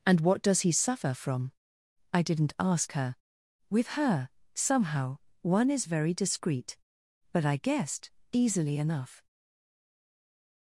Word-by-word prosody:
"And 185 -3 +6
what 185 +4 +4
does 195 -3 +5
he 180 -3 +3
suffer 165 - +2
from?" 130 0 -4 0.6
"I 180 -2 +3
didn't 155 -3 0
ask 180 -4 +1
her. 130 -4 -3 0.5
With 225 +3 +1
her, 220 - 0 0.3
somehow, 150 - +1 0.2
one 195 +8 +4
is 280 -4 +1
very 165 0 0
discreet. 175 - -2 0.5
But 175 -3 +1
I 145 -1 +2
guessed, 275 - -2 0.2
easily 185 -12 +2
enough. 150 -4 -4
170 Hz, 125 wpm, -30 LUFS, 145-200 Hz, 0.6 s, And